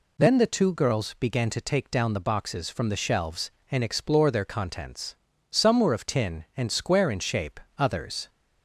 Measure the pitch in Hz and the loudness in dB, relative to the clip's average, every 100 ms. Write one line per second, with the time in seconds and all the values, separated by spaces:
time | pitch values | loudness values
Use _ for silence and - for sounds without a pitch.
0 | _ - 175 254 226 - 190 170 135 110 | _ 2 4 6 2 2 0 2 0 0
1 | 104 - 123 123 117 117 - 143 - 131 | -4 -4 -2 0 0 -2 -2 -2 0 0
2 | 117 101 90 107 - 87 80 - 117 101 | 0 0 -2 -2 -4 -8 -8 -4 -2 -2
3 | - 107 80 80 - _ _ 131 113 - | 0 0 -2 -6 -10 _ _ -4 -2 -4
4 | - 151 151 117 98 - 90 - 67 62 | 2 4 4 2 -2 -4 -6 -6 -12 -12
5 | - - _ _ _ - 214 240 202 110 | -14 -16 _ _ _ 2 4 4 4 2
6 | - 143 98 80 - - 117 - - 190 | -2 -2 -2 -4 -10 -6 -4 -4 2 2
7 | 175 95 - 107 76 - - - 143 87 | 2 0 -2 -4 -4 -12 -20 -2 -2 0
8 | - - - _ _ _ | -6 -12 -12 _ _ _